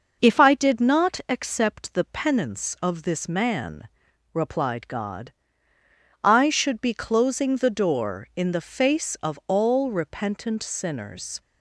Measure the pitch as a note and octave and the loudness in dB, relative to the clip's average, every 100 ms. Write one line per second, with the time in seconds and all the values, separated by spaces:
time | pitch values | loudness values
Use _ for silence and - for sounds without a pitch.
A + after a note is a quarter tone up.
0 | _ _ A#3+ - C#4 C#4+ C#4 A#3+ A#3+ D4+ | _ _ 4 8 8 8 2 4 2 4
1 | F4+ - - B3+ - - A3 - - - | 2 -2 -6 -6 -4 -2 -2 -2 -6 -4
2 | E3+ - D#4 C4 C3+ G2 - - F3+ E3+ | -4 -2 0 0 -2 -6 -10 -4 -4 -4
3 | F3+ D#3+ - F3 A#3+ F3+ F#2 D2+ - _ | -4 -6 -4 -2 -2 -4 -6 -12 -18 _
4 | _ _ _ D#3+ D#3 - C3+ A#2+ - B2 | _ _ _ -6 -4 -2 -4 -4 -8 -8
5 | G#2 F#2 A#2+ _ _ _ _ _ _ _ | -8 -10 -14 _ _ _ _ _ _ _
6 | _ _ - A3+ D4 - - A3+ B3 A3 | _ _ 4 6 4 0 -2 -2 -4 -4
7 | - A3+ C4 - C#4 C4 B3+ G#3+ F#3 C3 | 0 2 2 0 -2 0 0 2 0 0
8 | G#2+ F#2 A2+ - F3+ E3+ - - C4+ D#4 | -2 -6 -10 -4 -2 -2 -6 -2 0 0
9 | - - D#3 D3 - F#3+ A3+ C4 C4+ G3 | -4 -6 -6 -6 -2 0 2 2 0 -2
10 | D#3 - G3+ G#3 A#3 A3 - - F3+ C#3 | -4 -4 -4 -4 -4 -4 -6 -6 -6 -6
11 | G#2 - - - _ _ | -8 -12 -12 -14 _ _